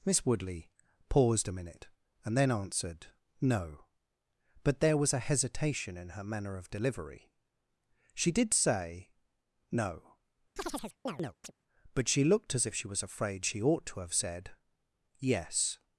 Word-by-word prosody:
Miss 195 -2 +4
Woodley 95 -9 -2 0.4
paused 115 -8 +5
a 105 - -4
minute, 85 -2 -13 0.4
and 110 - -2
then 135 -1 +6
answered, 95 -6 -3 0.3
"No:", 95 - -1 0.8
but 145 -3 +2
there 155 -1 +5
was 145 0 +4
a 135 -4 -2
hesitation 135 - 0
in 90 0 -13
her 100 +3 -11
manner 100 -2 -6
of 90 0 -15
delivery, 105 - -5 0.8
she 170 - +3
did 235 +3 +2
say, 90 0 +3 0.6
"No:" - - -4 1.8
but 130 -4 0
she 140 - +5
looked 210 +4 +4
as 120 -3 +3
if 110 - -6
she - - -2
was 100 -2 -1
afraid 100 -1 -4
she 105 +2 -1
ought 155 +4 +3
to 95 - -9
have 85 -1 -10
said 85 +2 0 0.7
"Yes." - - +1
105 Hz, 140 wpm, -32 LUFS, 90-135 Hz, 1.8 s, then